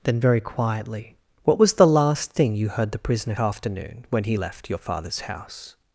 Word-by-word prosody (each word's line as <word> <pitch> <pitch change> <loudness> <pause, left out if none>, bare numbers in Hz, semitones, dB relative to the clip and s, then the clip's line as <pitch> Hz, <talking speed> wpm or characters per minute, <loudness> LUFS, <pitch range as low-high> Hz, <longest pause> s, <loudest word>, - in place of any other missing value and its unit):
Then 120 -2 0
very 120 -2 +4
quietly: 110 -1 -6 0.3
"What 155 - +3
was 215 -1 +7
the 195 -4 +9
last 150 -2 +3
thing 135 -11 +2
you 105 +1 -2
heard 105 +1 -3
the - - -6
prisoner 110 -3 -3
afternoon 110 +1 -5
when 110 -4 -1
he 110 0 -1
left 100 -4 -6
your - - -3
father's - - -7
house?" - - -12
115 Hz, 190 wpm, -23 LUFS, 110-130 Hz, 0.3 s, the